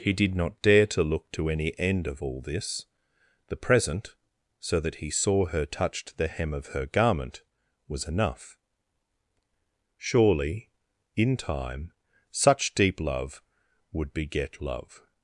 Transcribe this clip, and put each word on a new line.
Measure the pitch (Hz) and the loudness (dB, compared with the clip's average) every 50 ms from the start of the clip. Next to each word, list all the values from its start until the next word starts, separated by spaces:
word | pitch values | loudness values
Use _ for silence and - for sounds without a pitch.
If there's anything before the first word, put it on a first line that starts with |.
He | - 104 95 | 0 0 2
did | - 107 92 92 | 2 2 2 2
not | 90 85 82 - _ - | 0 -2 -2 -4 _ 4
dare | 107 101 104 104 | 8 8 8 8
to | 104 - 95 82 | 6 2 0 2
look | 78 78 80 _ _ - | 2 0 -2 _ _ -6
to | - 80 | -4 -2
any | 78 78 78 78 80 - - | -2 0 0 -2 -2 -2 0
end | 90 92 98 95 85 | 0 0 0 0 -2
of | - 69 - | -4 -6 -6
all | 71 67 64 65 | -6 -6 -6 -6
this; | 64 71 73 98 - - - - - _ _ _ _ _ _ _ _ _ _ _ _ _ | -6 -6 -6 -6 -6 -6 -10 -10 -12 _ _ _ _ _ _ _ _ _ _ _ _ _
the | 80 | -10
present, | - - - 127 120 - - 73 101 - - _ _ _ _ _ _ _ _ _ | -8 2 4 4 4 4 0 -4 -6 -8 -10 _ _ _ _ _ _ _ _ _
so | _ - - 90 82 | _ -4 -2 -2 0
that | 76 82 - | 0 -2 -6
he | - 82 80 | -6 -10 -6
saw | - - - 101 98 98 95 | -4 -2 0 2 2 2 2
her, | 85 - 80 73 | 2 0 -2 -2
touched | - - - 95 82 - - - - - | -4 -4 -4 -4 -4 -4 -8 -12 -12 -4
the | - 82 | -4 -4
hem | 76 - - 82 78 73 | -4 -2 -4 -4 -4 -4
of | 71 69 | -6 -8
her | - - 69 67 | -6 -6 -6 -6
garment, | 69 - 98 113 117 98 73 65 64 - - _ _ _ _ _ _ _ _ _ - | -2 0 2 2 2 2 0 -4 -8 -12 -18 _ _ _ _ _ _ _ _ _ -10
was | 73 69 - | -8 -8 -6
enough. | 80 80 92 110 82 - - - - - _ _ _ _ _ _ _ _ _ _ _ _ _ _ _ _ _ _ _ _ _ _ _ _ _ _ _ _ | -4 -2 -2 -2 -2 -4 -8 -18 -20 -20 _ _ _ _ _ _ _ _ _ _ _ _ _ _ _ _ _ _ _ _ _ _ _ _ _ _ _ _
Surely, | _ - - - 120 113 107 90 73 71 73 90 110 - _ _ _ _ _ _ _ _ _ _ | _ -8 0 4 6 6 6 4 2 0 -4 -4 -8 -10 _ _ _ _ _ _ _ _ _ _
in | - 110 131 131 | 0 2 2 0
time, | - - - 78 69 64 62 64 69 78 87 _ _ _ _ _ _ _ _ | -2 -4 -6 -6 -4 -6 -8 -8 -10 -12 -14 _ _ _ _ _ _ _ _
such | - - - 139 135 - - - _ | -8 4 4 4 4 4 0 -4 _
deep | - 101 95 90 - | 2 2 2 2 -2
love | 80 73 65 65 65 71 - - _ _ _ _ _ _ _ _ _ _ | -6 -4 -4 -4 -6 -8 -12 -18 _ _ _ _ _ _ _ _ _ _
would | - 82 76 69 _ | -6 -6 -6 -4 _
beget | 80 78 73 - 76 69 - - - | -6 -6 -4 -4 -4 -4 -4 -8 -10
love. | 73 69 62 60 - _ - - _ _ _ _ | -8 -8 -8 -8 -10 _ -20 -20 _ _ _ _